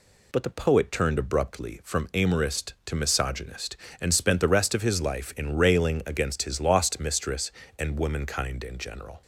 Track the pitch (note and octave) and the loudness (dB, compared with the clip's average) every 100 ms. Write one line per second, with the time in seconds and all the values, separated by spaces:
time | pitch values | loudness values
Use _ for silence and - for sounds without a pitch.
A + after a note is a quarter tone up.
0 | _ _ _ C3 - - - B2 - - | _ _ _ -4 -4 -2 4 6 4 2
1 | E2 D2+ C2 D2 B1+ - A#1 - - E2+ | 2 2 2 0 0 -6 -10 -12 -4 -4
2 | D2+ F#2+ F#2 E2+ C#2+ - - - - D#2+ | -2 2 4 4 2 -2 -8 -14 -6 -2
3 | D2 - C2+ C2 - - - - - - | 0 2 0 -4 -10 -10 -12 -12 -18 -6
4 | F2 E2+ - F2+ E2+ G2 - A2 A2+ F#2+ | 0 2 2 2 4 4 2 0 0 0
5 | D2+ C2 C2+ - D2 D2+ F2+ F2+ E2 D#2 | -2 -4 -8 -6 -4 4 6 6 4 0
6 | D2+ D2 C#2+ - - D2 D2+ F#2 - - | -4 -4 -4 -4 -6 -2 4 4 2 -4
7 | D2+ - - C2 - - - - D#2 D2 | -4 -4 -4 -6 -6 -10 -20 -6 -4 -2
8 | D#2 D2 C#2 - C2 B1+ B1 B1 - A1 | -2 -2 -4 -4 -4 -6 -8 -10 -10 -12
9 | - C2+ | -14 -16